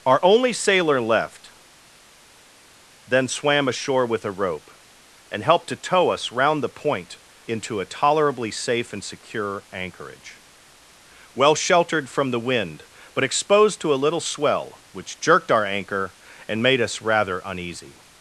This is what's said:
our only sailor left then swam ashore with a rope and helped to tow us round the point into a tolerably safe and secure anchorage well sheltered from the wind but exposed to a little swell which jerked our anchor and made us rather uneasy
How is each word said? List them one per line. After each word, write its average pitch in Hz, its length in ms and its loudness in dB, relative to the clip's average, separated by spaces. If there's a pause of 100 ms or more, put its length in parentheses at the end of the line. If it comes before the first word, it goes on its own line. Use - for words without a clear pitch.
our 131 200 4
only 233 280 6
sailor 180 480 2
left 110 520 -2 (1500)
then 127 220 2
swam 143 400 0
ashore 127 400 0
with 113 180 -4
a 107 60 -4
rope 90 400 -6 (580)
and 104 140 -6
helped 165 260 2
to 123 80 -6
tow 175 340 0
us - 200 -6
round 139 320 0
the 110 60 -4
point 104 500 -6 (300)
into 113 320 -6
a 90 40 -4
tolerably 143 680 0
safe 120 400 -4
and 101 100 -10
secure 101 720 -8
anchorage 87 680 -14 (920)
well 143 220 4
sheltered 170 520 2
from 139 220 -2
the 120 80 -2
wind 113 460 -4 (280)
but 127 120 0
exposed 208 560 2
to 156 120 0
a 135 60 2
little 151 220 0
swell 101 600 -4 (100)
which - 260 -14
jerked 165 320 2
our 110 140 4
anchor 98 500 -6 (320)
and 110 160 -4
made 127 180 2
us 107 200 -2
rather 104 400 0
uneasy 87 640 -12 (180)